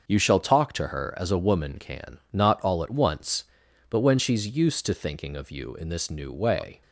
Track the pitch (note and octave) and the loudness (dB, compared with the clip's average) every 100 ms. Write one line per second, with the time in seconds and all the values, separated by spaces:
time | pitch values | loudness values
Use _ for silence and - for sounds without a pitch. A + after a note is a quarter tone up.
0 | - G2+ - F#2+ - C#3 C#3+ - D2 C2+ | 2 2 6 4 6 4 4 -4 -6 -4
1 | C#2 - F2+ F#2+ F#2+ F#2 D2 C#2 - C2 | -6 -6 -2 0 2 2 -2 -10 -12 -12
2 | - - _ G2 G#2 G#2+ G2 F2 D#2+ C#3 | -12 -18 _ 2 4 4 0 0 -2 0
3 | A#2 - - - - _ _ _ _ A#2 | 0 0 -6 -8 -8 _ _ _ _ 2
4 | C3+ C3 - A2+ G#2 C3+ E3 - - - | 4 4 2 0 0 0 0 0 -4 -4
5 | E2+ C#2+ D2 C#2+ C2+ C#2 B1 - E2 E2+ | -4 -8 -8 -8 -10 -10 -10 -8 -6 -6
6 | - D2+ C#2 C#2 A2+ F#2+ - - _ | -6 -8 -8 -2 0 0 -4 -14 _